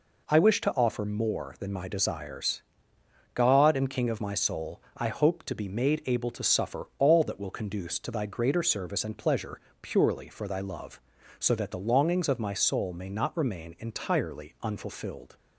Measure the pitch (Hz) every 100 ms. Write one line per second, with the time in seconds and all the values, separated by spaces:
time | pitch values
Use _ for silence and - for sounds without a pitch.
0 | _ _ - 156 202 - - - 120 -
1 | 104 104 113 90 69 - 98 98 90 95
2 | - 78 76 67 - - _ _ _ _
3 | _ _ _ - 123 135 151 143 135 131
4 | 120 107 104 101 - 85 80 87 _ -
5 | 117 - 151 - - 107 101 104 135 151
6 | 131 123 120 - 113 - 95 82 85 _
7 | 139 165 131 - 98 - 107 101 87 -
8 | - 110 104 95 120 170 - 107 87 101
9 | 110 107 160 131 71 - _ _ - 208
10 | 135 73 67 - 101 95 98 82 71 -
11 | _ _ - - - 110 101 95 101 127
12 | 160 180 160 117 107 98 - 131 95 87
13 | 95 101 139 - 135 90 82 - 113 -
14 | - 170 85 71 76 _ 110 104 - -
15 | 101 71 65 - _